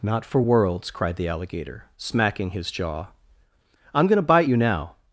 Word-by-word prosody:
"Not 110 +2 -3
for 135 - +1
worlds!" 115 -8 +2
cried 85 0 -4
the 90 - -4
alligator, 85 -5 -8
smacking 105 -4 -1
his 90 -2 -7
jaw. 80 -4 -6 0.9
"I'm 145 +5 +5
going 215 +1 +4
to 205 - +2
bite 165 -1 +5
you 125 - +2
now." 115 -10 0
100 Hz, 175 wpm, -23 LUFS, 85-120 Hz, 0.9 s, I'm